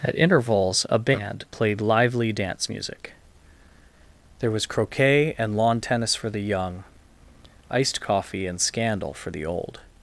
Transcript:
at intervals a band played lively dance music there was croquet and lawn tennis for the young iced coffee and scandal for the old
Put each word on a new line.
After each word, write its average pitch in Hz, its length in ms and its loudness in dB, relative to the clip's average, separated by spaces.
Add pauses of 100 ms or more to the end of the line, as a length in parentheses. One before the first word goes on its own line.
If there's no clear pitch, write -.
at - 140 -2
intervals 117 720 4
a 117 100 4
band 107 540 0
played 107 280 0
lively 113 520 2
dance 104 380 -4
music - 460 -10 (1300)
there 117 100 2
was 110 160 -2
croquet 139 720 2
and 107 200 -2
lawn 117 240 4
tennis 117 340 0
for - 140 -6
the 104 120 -4
young 92 440 -2 (880)
iced 127 300 0
coffee 95 460 -2
and 87 140 -6
scandal 104 520 -2
for - 180 -10
the 78 140 -8
old 87 360 -6 (220)